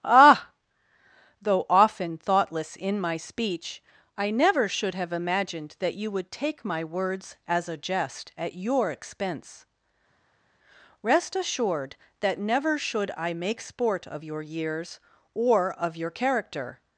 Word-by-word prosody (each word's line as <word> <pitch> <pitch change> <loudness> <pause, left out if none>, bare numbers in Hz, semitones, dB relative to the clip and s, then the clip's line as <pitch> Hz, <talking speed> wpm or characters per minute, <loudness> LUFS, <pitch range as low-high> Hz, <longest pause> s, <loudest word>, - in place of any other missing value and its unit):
Ah! 270 +5 +10 0.9
Though 200 -2 +1
often 185 -3 +5
thoughtless 160 -3 0
in 195 +3 -3
my 170 -3 -2
speech, 175 +1 -5 0.3
I 205 +1 -1
never 290 - +4
should 190 -1 -2
have 180 -2 -4
imagined 175 -3 -2
that 180 - -1
you 215 +3 -5
would 190 -2 -5
take 295 -1 -5
my 165 -5 -2
words 185 +3 -5
as 175 0 0
a 165 - -6
jest 185 +5 -4
at 170 +1 -6
your 240 +9 0
expense. - - -8 1.4
Rest 350 +3 +2
assured 195 - -2 0.3
that 200 -1 0
NEVER 275 +9 +1
should 215 -8 -2
I 170 +1 -3
make 195 +7 -4
sport 210 -8 -2
of 150 +1 -10
your 155 0 -7
years 160 +1 -6 0.3
or 220 -6 +3
of 170 -1 -4
your 165 0 -5
character. 250 +1 -2
190 Hz, 140 wpm, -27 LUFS, 170-220 Hz, 1.4 s, Ah